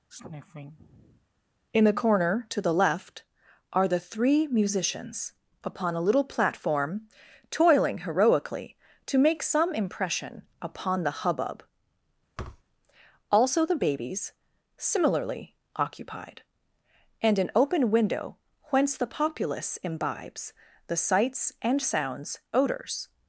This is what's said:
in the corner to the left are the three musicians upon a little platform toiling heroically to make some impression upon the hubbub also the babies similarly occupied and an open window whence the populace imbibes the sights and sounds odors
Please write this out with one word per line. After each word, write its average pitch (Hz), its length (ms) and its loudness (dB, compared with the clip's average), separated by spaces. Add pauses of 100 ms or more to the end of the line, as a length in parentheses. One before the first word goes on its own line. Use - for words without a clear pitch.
(1700)
in 220 120 6
the 214 100 6
corner 208 560 2
to 202 120 -4
the 170 120 2
left 175 500 0 (480)
are 190 160 2
the 180 120 2
three 285 480 2
musicians 202 880 -2 (280)
upon 175 320 -4
a 170 80 -2
little 226 220 4
platform 170 800 -2 (480)
toiling 214 480 4
heroically 170 800 0 (300)
to 269 120 2
make 320 240 4
some 349 320 0
impression 185 680 -6 (180)
upon 185 420 -4
the - 220 -2
hubbub - 360 -2 (1700)
also 262 340 4
the 320 180 0
babies 139 500 -4 (440)
similarly 160 800 -2 (180)
occupied - 680 -8 (800)
and 214 160 4
an 180 160 0
open 277 340 4
window 214 480 0 (280)
whence 277 300 0
the 247 120 -2
populace 226 760 -4
imbibes 151 680 -6 (360)
the 170 80 -2
sights 226 560 0 (100)
and 269 180 0
sounds 139 600 -4 (120)
odors - 560 -2 (200)